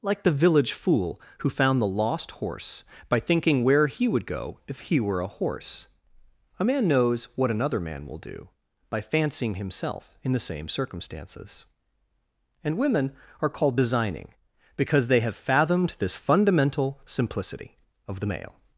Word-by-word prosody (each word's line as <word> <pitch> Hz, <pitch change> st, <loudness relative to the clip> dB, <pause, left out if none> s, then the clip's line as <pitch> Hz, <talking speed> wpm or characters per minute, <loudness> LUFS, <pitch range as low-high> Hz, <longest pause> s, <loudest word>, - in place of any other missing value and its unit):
Like 200 Hz, 0 st, -1 dB
the 165 Hz, -7 st, +3 dB
village 155 Hz, -6 st, +5 dB
fool -, -, 0 dB, 0.2 s
who -, -, 0 dB
found 130 Hz, -1 st, +3 dB
the 100 Hz, -4 st, 0 dB
lost 110 Hz, +2 st, -1 dB
horse -, -, -8 dB, 0.2 s
by 120 Hz, -, +3 dB
thinking 160 Hz, -1 st, +3 dB
where 140 Hz, +4 st, +6 dB
he 245 Hz, -, 0 dB
would -, -, 0 dB
go -, -, -7 dB
if -, -, -9 dB
he 160 Hz, -7 st, +1 dB
were 100 Hz, -5 st, -1 dB
a 95 Hz, +3 st, -7 dB
horse, -, -, -5 dB, 0.7 s
a 185 Hz, -, 0 dB
man 255 Hz, -3 st, +2 dB
knows 120 Hz, -5 st, +3 dB
what 130 Hz, -2 st, +1 dB
another 125 Hz, +5 st, 0 dB
man 80 Hz, -4 st, -8 dB
will -, -, -10 dB
do -, -, -14 dB, 0.4 s
by 110 Hz, -, -3 dB
fancying 135 Hz, -2 st, -1 dB
himself 95 Hz, 0 st, -5 dB
in 130 Hz, -, -1 dB
the 130 Hz, -, +2 dB
same 80 Hz, -7 st, -3 dB
circumstances. -, -, -7 dB, 1.0 s
And 150 Hz, +7 st, -2 dB
women 150 Hz, -, +1 dB, 0.3 s
are 150 Hz, -, +2 dB
called 145 Hz, -3 st, 0 dB
designing 115 Hz, -, 0 dB, 0.4 s
because 140 Hz, -3 st, +2 dB
they 125 Hz, -2 st, +7 dB
have 115 Hz, -3 st, -2 dB
fathomed 160 Hz, +9 st, +2 dB
this 95 Hz, -2 st, +1 dB
fundamental 145 Hz, -8 st, +3 dB
simplicity 125 Hz, -4 st, -4 dB, 0.3 s
of 95 Hz, -1 st, -8 dB
the 105 Hz, -, -3 dB
male! 100 Hz, -, -7 dB
130 Hz, 160 wpm, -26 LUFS, 110-155 Hz, 1.0 s, they